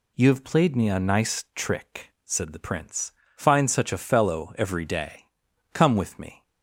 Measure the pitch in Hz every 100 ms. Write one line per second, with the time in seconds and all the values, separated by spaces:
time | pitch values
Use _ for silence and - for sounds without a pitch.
0 | _ - 127 135 - 156 175 131 113 95
1 | 92 101 113 - - - - 87 _ -
2 | - _ - - 80 82 - 87 - -
3 | - _ _ _ 156 143 135 - 120 95
4 | - 123 104 80 80 - 101 87 82 85
5 | 73 - _ _ _ _ _ - 156 107
6 | 85 - - - _ _